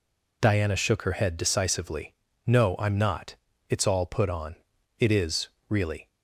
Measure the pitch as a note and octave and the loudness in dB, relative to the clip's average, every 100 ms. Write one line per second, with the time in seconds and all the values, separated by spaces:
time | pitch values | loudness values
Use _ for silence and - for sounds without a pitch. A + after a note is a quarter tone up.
0 | _ _ _ _ A2+ G#2 G#2 F#2+ - A2 | _ _ _ _ 2 4 2 0 0 0
1 | - F2 G2 E2 - - F#2 - E2+ D2+ | 0 -2 -2 -2 -2 0 0 -2 -4 -8
2 | - _ _ _ - B2 G#2 - G#2 G2+ | -10 _ _ _ 2 4 4 0 -2 2
3 | G#2+ E2 - - _ _ _ A2 G#2+ F#2 | 0 -2 -8 -20 _ _ _ -2 0 0
4 | F2+ - G2 E2+ D#2 E2+ _ _ _ _ | -2 -2 -2 -4 -8 -14 _ _ _ _
5 | A#2 G#2+ E2 - - _ _ G#2 E2+ D2+ | 2 2 0 -4 -8 _ _ -2 -2 -6
6 | - _ | -14 _